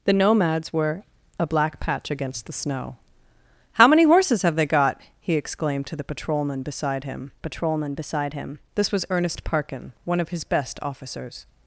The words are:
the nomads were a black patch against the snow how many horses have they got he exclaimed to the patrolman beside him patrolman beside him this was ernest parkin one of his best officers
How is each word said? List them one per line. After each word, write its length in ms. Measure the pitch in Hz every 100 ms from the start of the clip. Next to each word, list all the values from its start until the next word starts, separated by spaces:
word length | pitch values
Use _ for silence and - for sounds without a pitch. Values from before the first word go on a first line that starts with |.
the 80 | -
nomads 600 | 196 196 226 170 160 -
were 300 | 160 156 170 - _ _ -
a 60 |
black 340 | 160 156 151 -
patch 300 | - 139 -
against 380 | 139 135 - -
the 60 |
snow 420 | - 147 135 127 127 _ _ _ _ _ _ _
how 140 | - 247
many 180 | 311
horses 360 | 320 349 370 226
have 140 | 175
they 100 | 156
got 320 | 151 151 139 - - _
he 160 | -
exclaimed 500 | 160 - - 151 139 139
to 80 |
the 80 | 147
patrolman 600 | - 147 - 151 143 135
beside 400 | 131 - 147 135
him 260 | 135 131 135 _
patrolman 560 | 156 - 165 156 147
beside 380 | 143 151 151 143
him 240 | 143 143 147 _ -
this 180 | 202
was 120 | 196 -
ernest 340 | 180 175 -
parkin 480 | - 156 - 127 127 - -
one 160 | 175
of 80 | 165
his 160 | 170 -
best 340 | 160 131 -
officers 640 | 143 135 131 - 127 - - _